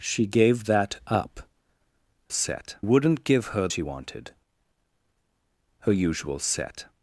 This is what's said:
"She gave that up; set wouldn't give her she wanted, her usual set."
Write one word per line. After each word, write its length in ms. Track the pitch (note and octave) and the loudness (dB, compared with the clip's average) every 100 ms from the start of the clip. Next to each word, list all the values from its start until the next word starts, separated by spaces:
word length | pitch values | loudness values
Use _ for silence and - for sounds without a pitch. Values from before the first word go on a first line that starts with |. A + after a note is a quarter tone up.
"She 220 | - - | -4 -2
gave 400 | G#2+ A2+ A2+ A#2+ | 2 4 4 4
that 340 | G#2+ G#2 G2+ - | 2 0 0 -6
up; 420 | - G#2+ - - - _ _ _ _ _ _ _ _ | -2 -2 -2 -14 -20 _ _ _ _ _ _ _ _
set 480 | - - - - - | -6 -4 -6 -10 -8
wouldn't 460 | G2+ C3 D#3 D3+ - | 2 4 4 0 2
give 220 | C3+ A2 | 0 2
her 200 | G#2+ F#2 | -4 -2
she 140 | - | -4
wanted, 500 | D2+ C2+ B1+ A1 A#1 _ _ _ _ _ _ _ _ _ _ _ _ _ _ _ | -6 -8 -12 -16 -18 _ _ _ _ _ _ _ _ _ _ _ _ _ _ _
her 120 | - | 0
usual 460 | G2 F2 D#2+ D2 C#2 | 2 2 -2 -6 -6
set." 480 | - - C2 - - _ | -6 -6 -8 -12 -20 _